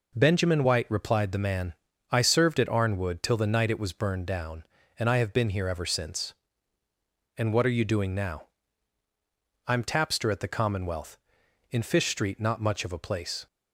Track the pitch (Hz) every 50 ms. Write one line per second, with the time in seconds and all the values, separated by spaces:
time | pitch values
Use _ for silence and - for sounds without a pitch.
0 | _ _ - 117 131 147 175 170 - 170 165 151 135 127 123 120 117 - 107 104
1 | - - 117 107 104 98 95 101 101 98 95 92 90 90 - _ _ _ _ _
2 | _ _ - 123 123 - - 165 165 165 156 - 117 - 117 117 113 110 101 90
3 | 92 90 90 87 - - 120 107 110 104 110 113 113 110 110 - 107 92 - _
4 | 110 98 95 92 87 90 95 90 80 80 80 82 - _ _ _ _ _ _ -
5 | 113 117 123 123 120 104 - 127 120 107 92 104 95 92 90 87 87 - - -
6 | 80 78 90 - - - - _ _ _ _ _ _ _ _ _ _ _ _ _
7 | _ _ _ _ _ _ _ - 117 110 107 117 123 127 123 117 113 101 110 104
8 | 98 95 92 98 101 92 78 76 - _ _ _ _ _ _ _ _ _ _ _
9 | _ _ _ _ _ _ _ _ _ _ _ _ _ - 123 123 113 - - 156
10 | 160 - - - - 110 101 - - 98 - - 113 104 101 95 92 90 82 78
11 | 76 - - _ _ _ _ _ _ _ _ _ _ _ - 117 110 - - 170
12 | - - - - 110 98 98 - 107 110 - - 107 107 101 - - 90 87 82
13 | - - 104 87 85 - - - - _ _ _ _ _